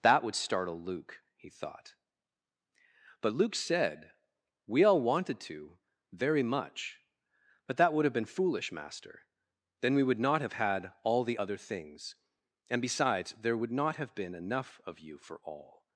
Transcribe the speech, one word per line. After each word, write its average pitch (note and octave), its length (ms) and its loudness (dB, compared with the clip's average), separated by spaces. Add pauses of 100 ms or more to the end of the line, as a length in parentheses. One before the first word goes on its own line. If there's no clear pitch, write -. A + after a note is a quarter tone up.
That A#2+ 220 8
would A2 120 -4
startle F2+ 440 -2
Luke, F2 420 -8 (160)
He - 120 -20
thought. - 440 -12 (1300)
But G#2+ 120 2
Luke G3 220 2
said, F#2 580 -2 (520)
"We B2+ 180 4
all G3 180 8
wanted C3+ 380 0 (120)
to, D2+ 260 -14 (340)
very C3+ 320 0
much. - 580 -4 (680)
But B2+ 100 -4
that E3+ 140 6
would D3+ 140 4
have B2+ 80 2
been A2+ 240 -2
foolish, E3+ 340 0
Master. - 560 -12 (540)
Then B2+ 140 2
we C#3 80 4
would B2+ 160 2
not C#3+ 220 2
have A#2 120 -6
had G2 400 -2 (100)
all A#2 200 2
the A#2 140 -2
other G2+ 220 -4
things. D2+ 580 -10 (540)
And B2 120 0
besides, A#2 520 0
there A#2 240 -2
would A2+ 140 -2
not D3 260 -2
have C#3+ 180 -8
been F2+ 200 -6
enough G2+ 500 -6
of E2+ 140 -12
You D#2 180 -14
for - 260 -16
all." D2 400 -16 (120)